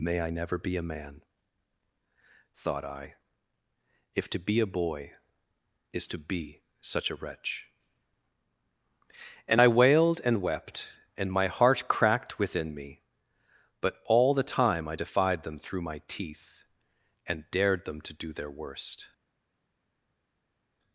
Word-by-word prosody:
May 85 +1 0
I 85 -1 -2
never 85 +1 -3
be 90 +1 -3
a 85 -1 -5
man, 75 -2 -10 1.3
thought - - -4
I, 70 -1 -10 1.0
if - - -1
to - - -2
be 105 +6 +1
a 110 -4 0
boy 80 -5 -3 0.8
is - - -1
to - - -6
be 80 -2 -7 0.2
such - - -1
a - - -5
wretch. - - -7 1.8
And 115 +2 +6
I 120 0 +11
wailed 150 +8 +7
and 115 -5 +2
wept, - - -4 0.3
and 95 -1 -3
my 95 0 +3
heart 90 - +4
cracked - - +3
within 80 -2 -2
me, 70 -1 -13 0.8
but - - -2
all 125 +5 +6
the 135 - +3
time 110 - +2
I 80 +1 -5
defied 90 +1 0
them 75 -2 -8
through 90 +4 -7
my 80 -3 -7
teeth, 75 - -8 0.6
and 80 -2 -5
dared 95 -1 +2
them 75 0 -8
to 80 - -9
do 80 +1 -9
their 75 -1 -8
worst. 70 -1 -6
85 Hz, 135 wpm, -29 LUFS, 75-100 Hz, 1.8 s, I